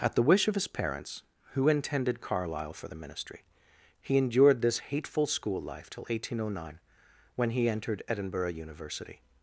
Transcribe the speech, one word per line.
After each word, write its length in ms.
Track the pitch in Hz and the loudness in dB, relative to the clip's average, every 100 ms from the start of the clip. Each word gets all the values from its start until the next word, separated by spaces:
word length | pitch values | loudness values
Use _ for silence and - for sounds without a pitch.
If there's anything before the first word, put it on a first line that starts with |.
At 140 | 113 | 2
the 80 | - | 4
wish 240 | 127 196 214 | 6 4 4
of 80 | |
his 120 | 202 - | 0 -4
parents, 540 | - 82 71 78 - _ _ - | -4 -4 -4 -8 -14 _ _ -6
who 160 | 139 139 | 2 4
intended 520 | 147 - 143 127 117 | 2 0 -2 0 -2
Carlyle 520 | - 98 87 78 78 | -2 -2 -2 -4 -6
for 140 | 76 82 | -8 -10
the 80 | |
ministry, 480 | 80 78 - - - _ _ _ _ - _ | -10 -10 -10 -12 -14 _ _ _ _ -20 _
he 160 | - 135 | 0 2
endured 460 | 131 120 139 131 | 4 8 8 8
this 160 | 120 - | 2 0
hateful 500 | - 139 - - 147 | -4 -6 -2 -2 0
school 340 | - 110 92 | 0 -2 -2
life 300 | 76 71 - | -4 -10 -12
till 160 | - - | -12 -4
eighteen 300 | 113 - 117 | -4 -2 -4
oh 100 | 107 | -2
nine, 300 | 95 80 80 _ _ _ - _ | -4 -6 -12 _ _ _ -20 _
when 160 | - 120 | -2 0
he 180 | 113 117 | 2 2
entered 360 | 107 110 104 - | 2 -2 -4 -2
Edinburgh 440 | 104 98 95 90 | -4 -2 -2 -2
University. 720 | 80 80 76 78 - - - _ _ | -4 -10 -10 -10 -10 -12 -14 _ _